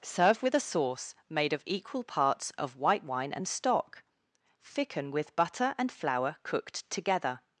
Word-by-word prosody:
Serve 195 +5 +5
with 255 +2 +3
a - - +7
sauce 130 - -1 0.2
made 150 -1 +2
of 150 - -1
equal 200 +7 -3
parts 140 -10 +2
of 140 -4 -4
white 170 +10 +3
wine 130 +1 -3
and 185 - -5
stock, 255 +5 +1 0.6
thicken 165 - -4
with 150 +1 -3
butter 250 +11 +2
and 250 0 0
flour - - -1
cooked 460 -2 -4
together. 185 -10 0
175 Hz, 160 wpm, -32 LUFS, -, 0.6 s, a